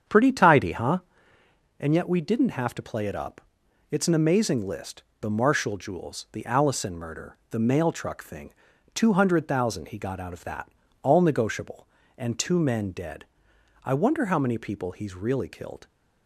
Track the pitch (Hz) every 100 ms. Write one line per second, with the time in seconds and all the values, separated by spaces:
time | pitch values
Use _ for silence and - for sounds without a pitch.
0 | _ 208 262 262 180 143 92 - 120 180
1 | _ _ _ _ _ _ _ _ 143 160
2 | 175 180 151 233 254 - 123 - - 113
3 | 104 82 69 - _ _ _ _ _ 151
4 | - 160 156 196 214 135 95 82 - -
5 | _ _ 107 107 131 147 123 104 107 87
6 | 78 - - 110 - 127 147 123 107 85
7 | 82 78 - - _ 113 113 139 165 -
8 | - - - 80 71 _ _ _ _ -
9 | 226 185 196 170 139 135 120 95 73 107
10 | 101 92 90 87 - 76 - _ _ _
11 | 131 165 175 127 113 - - - _ _
12 | _ - 120 113 - 175 147 113 101 87
13 | 82 73 - _ _ _ _ _ - 135
14 | 220 320 208 170 131 113 - 98 90 -
15 | 104 90 107 135 85 - - - - _
16 | _ _